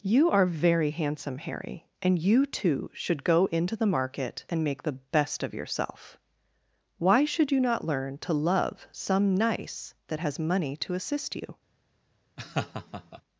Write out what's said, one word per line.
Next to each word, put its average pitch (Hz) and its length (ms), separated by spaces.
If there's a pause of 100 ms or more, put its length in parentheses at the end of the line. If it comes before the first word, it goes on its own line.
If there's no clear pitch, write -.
You 254 280
are 196 160
very 165 420
handsome, 147 480
Harry, - 480 (160)
and 185 160
you, 220 300
too, - 440
should - 320
go 170 280
into 170 240
the 226 100
market 131 640
and 160 140
make 139 180
the 147 120
best 147 500
of 123 100
yourself. - 640 (800)
Why 202 260
should 294 280
you 269 80
not 247 260
learn 135 340
to - 140
love 151 580
some 196 440
nice - 580 (140)
that 156 120
has 156 200
money 160 380
to - 180
assist - 400
you?" - 200 (1800)